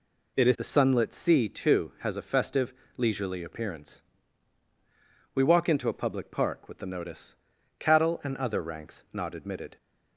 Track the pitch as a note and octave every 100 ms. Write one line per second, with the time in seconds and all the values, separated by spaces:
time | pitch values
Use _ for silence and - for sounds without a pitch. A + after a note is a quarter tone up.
0 | _ _ _ - B2 B2 B2 D3+ C3+ B2+
1 | A2+ - - D#3 G#2+ - D#3 A#2 D#2+ -
2 | A2+ F#2+ - C3+ - C#3 B2 _ _ -
3 | A#2+ G2 F#2+ F#2 E2+ - A2 D#2+ D2 -
4 | _ _ _ _ _ _ _ _ _ _
5 | _ _ _ C3+ C3+ E3+ E3 D3 B2 -
6 | A#2 F#2+ - - A2 - - - F#2+ F2+
7 | E2+ D#2+ - _ _ _ _ _ - D#3
8 | E3 E3+ C#3 C3+ B2+ G2+ E2 D#2+ D2+ -
9 | _ G#2 F2 E2 G2 F2+ D#2 - _ _
10 | _